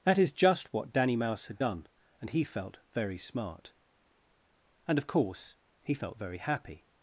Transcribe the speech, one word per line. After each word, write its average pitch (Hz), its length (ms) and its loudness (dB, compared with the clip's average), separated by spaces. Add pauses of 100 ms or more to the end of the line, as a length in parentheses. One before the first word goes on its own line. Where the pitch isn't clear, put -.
That 190 160 4
is 180 120 6
just - 420 4
what - 200 -4
Danny 127 220 4
Mouse 113 300 -2
had 104 140 -12
done, 98 300 -2 (340)
and 110 100 -8
he 151 140 0
felt - 320 -8 (160)
very 101 240 -2
smart 95 560 -8 (1120)
and 160 100 2
of 139 80 0
course - 500 -2 (280)
he 147 100 -4
felt 98 240 -6
very 92 220 -8
happy. - 480 -6 (160)